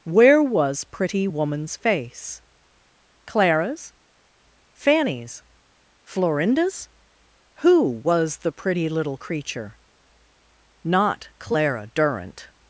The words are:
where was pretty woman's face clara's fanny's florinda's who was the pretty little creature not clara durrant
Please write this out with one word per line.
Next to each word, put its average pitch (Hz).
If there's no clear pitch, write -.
where 240
was 160
pretty 196
woman's 151
face -
clara's 185
fanny's 202
florinda's 190
who 320
was 160
the 160
pretty 175
little 147
creature 131
not 185
clara 139
durrant 123